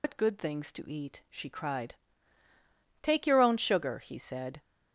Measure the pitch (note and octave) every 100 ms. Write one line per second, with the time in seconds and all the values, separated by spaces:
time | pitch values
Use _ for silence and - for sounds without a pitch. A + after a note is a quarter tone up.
0 | D4 - A3 G3+ D#3 D3 C#3+ - - D3+
1 | C#3+ - _ - C#3 - D#3 C3+ A#2+ -
2 | _ _ _ _ _ _ _ _ _ _
3 | - D#4 D#4 C4+ A#3+ A3+ - F#3+ C#3 B2+
4 | - C3+ - B2+ C3 D3 _ _ _